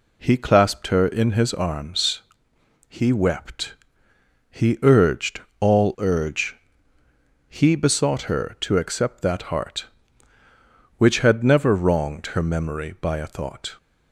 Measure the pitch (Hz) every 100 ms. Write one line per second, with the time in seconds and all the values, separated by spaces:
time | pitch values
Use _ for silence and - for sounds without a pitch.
0 | _ _ - 123 - 101 101 - - 92
1 | 92 110 113 107 117 - 90 76 73 90
2 | - - _ _ _ _ _ _ _ -
3 | 117 120 92 78 - - - - _ _
4 | _ _ _ _ _ - 117 113 135 127
5 | 85 67 - - - _ 104 104 104 -
6 | 98 85 78 - - - _ _ _ _
7 | _ _ _ _ _ - 151 165 147 -
8 | 143 135 - 73 - - - 95 82 -
9 | 120 _ 92 90 - 80 - - - _
10 | _ _ _ _ _ _ _ _ _ _
11 | 117 - 123 113 123 147 143 98 90 85
12 | 73 78 - - 82 82 80 76 78 -
13 | 85 78 78 - 69 - - - _ _
14 | _